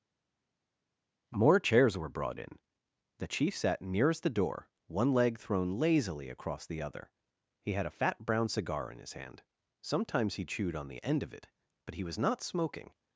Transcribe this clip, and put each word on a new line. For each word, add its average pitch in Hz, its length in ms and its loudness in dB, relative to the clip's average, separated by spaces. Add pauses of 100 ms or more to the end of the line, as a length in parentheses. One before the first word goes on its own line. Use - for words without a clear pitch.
(1300)
More 123 260 6
chairs 113 400 6
were 80 100 -4
brought 65 300 -4
in. - 200 -14 (600)
The 92 80 -2
Chief - 280 0
sat - 280 0
nearest 107 400 2
the 170 60 0
door, 104 400 -2 (180)
one 107 240 2
leg 123 300 2
thrown 92 320 0
lazily 104 560 0
across 71 360 -6
the 78 160 -6
other. 69 300 -8 (500)
He 104 120 -4
had 95 120 0
a 80 120 -6
fat - 240 -2
brown 113 260 2
cigar 73 460 -4
in 58 80 -14
his - 140 -14
hand. - 280 -14 (380)
Sometimes 143 540 0
he 95 100 -4
chewed 87 320 -4
on 71 100 -8
the 64 160 -12
end 135 220 0
of 64 80 -12
it, - 160 -16 (360)
but 82 100 -10
he 87 100 -4
was 85 140 -6
not 156 220 0
smoking. - 520 -6 (220)